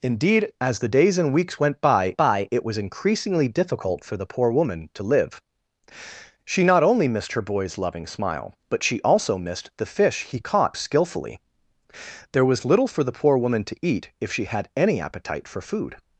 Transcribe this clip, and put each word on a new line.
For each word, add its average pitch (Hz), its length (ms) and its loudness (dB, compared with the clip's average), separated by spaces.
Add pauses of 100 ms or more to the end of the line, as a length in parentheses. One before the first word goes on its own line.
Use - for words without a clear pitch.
Indeed, 147 560 2
as 127 200 -2
the 120 100 -2
days 170 320 4
and 151 140 0
weeks 175 260 -2
went 147 220 0
by 98 360 2
by 104 360 2
it 120 120 0
was 110 140 -4
increasingly 165 720 0
difficult 110 560 -2
for - 100 -6
the 92 100 -6
poor 120 240 0
woman 113 440 0
to 98 100 -8
live. 107 380 0 (1040)
She - 180 0
not 180 200 6
only 190 260 4
missed 107 240 -4
her 113 80 -2
boy's 98 360 -4
loving 85 300 -4
smile, 80 460 -6 (160)
but - 120 -2
she - 200 -2
also 123 360 2
missed 87 380 -8
the 110 100 -4
fish - 380 0
he - 160 -8
caught - 380 0
skillfully. 85 680 -2 (920)
There 131 160 2
was 131 180 0
little 196 220 4
for - 160 -4
the 123 160 -4
poor 143 180 4
woman 120 280 0
to - 180 -10
eat 143 380 -2
if 110 120 -6
she 113 120 -4
had 101 320 -6
any 165 240 2
appetite 76 480 -8
for - 120 -10
food. 160 360 -8 (240)